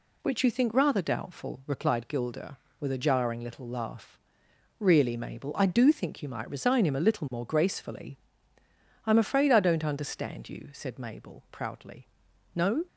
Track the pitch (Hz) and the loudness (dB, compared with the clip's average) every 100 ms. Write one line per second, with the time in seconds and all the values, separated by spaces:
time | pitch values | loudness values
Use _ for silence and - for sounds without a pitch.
0 | _ _ 269 262 247 - 240 233 294 220 | _ _ -4 0 0 2 0 2 2 2
1 | 160 120 - - - 131 135 139 156 120 | 0 -2 -4 -10 -10 -8 -6 0 2 0
2 | - 143 123 - - - _ _ 143 131 | -2 -2 -2 -6 -12 -14 _ _ -4 0
3 | 143 131 120 117 120 113 123 123 117 117 | 2 2 0 -4 -8 -10 -8 -6 -6 -8
4 | - _ _ _ _ _ _ _ 196 160 | -18 _ _ _ _ _ _ _ 4 6
5 | 123 117 117 117 135 156 196 202 262 - | 4 0 -6 -8 -6 0 2 6 6 6
6 | 156 - 139 117 156 143 247 262 170 135 | -2 -6 -8 -6 -6 -2 2 4 2 4
7 | 185 - 147 120 120 156 190 - - 113 | 2 0 -4 -6 0 2 2 -2 -10 -10
8 | - 139 _ _ _ _ _ _ _ _ | -12 -14 _ _ _ _ _ _ _ _
9 | - 220 208 277 285 233 180 165 156 143 | 2 2 4 2 4 4 4 2 -2 -4
10 | 143 - 131 - 120 - 143 - 131 117 | -6 -8 -8 -8 -10 -12 -12 -10 -10 -8
11 | 120 113 - - _ - 117 110 - 131 | -10 -10 -16 -20 _ -8 -8 -8 -14 -16
12 | - _ _ _ _ 175 180 262 359 | -20 _ _ _ _ -2 0 0 -4